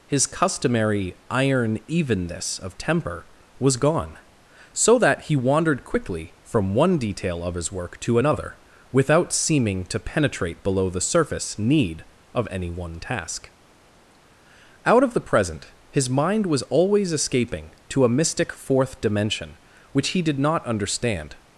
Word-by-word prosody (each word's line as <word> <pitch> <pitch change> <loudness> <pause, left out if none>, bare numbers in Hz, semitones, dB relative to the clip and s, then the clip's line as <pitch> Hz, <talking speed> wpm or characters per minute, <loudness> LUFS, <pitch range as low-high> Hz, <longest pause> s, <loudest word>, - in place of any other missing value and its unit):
His 140 -2 +3
customary 115 - 0
iron 125 -3 +1
evenness 110 - -2
of 95 -1 -13
temper 160 +1 -3 0.3
was 135 0 +3
gone, 120 - -1 0.5
so 235 +4 +6
that - - +4
he 155 - 0
wandered 145 +1 +2
quickly 80 +1 -6
from 100 -4 -1
one 170 +7 +4
detail 95 - -5
of 90 0 -5
his 85 -4 -4
work 90 -3 -10
to 120 -1 +2
another, 150 +5 0 0.3
without 150 +6 +4
seeming 105 - +2
to 90 - -4
penetrate 85 - -2
below 95 -1 0
the 90 0 -6
surface 165 - 0
need 105 - +1 0.3
of - - -2
any 90 -2 -6
one 85 -1 -10
task. - - -7 1.3
Out 240 +5 +7
of 265 -4 +2
the - - 0
present 80 -8 -1 0.2
his 140 -3 +1
mind 185 +11 +1
was 145 -7 0
always 195 +1 +2
escaping 120 - -1 0.2
to 135 -2 +3
a - - +5
mystic 160 +6 +1
fourth 130 -1 -1
dimension 105 -8 -2 0.3
which 140 +1 +1
he 185 - 0
did 155 -5 -1
not 155 +4 +1
understand. 105 -6 -3
125 Hz, 145 wpm, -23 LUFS, 95-155 Hz, 1.3 s, Out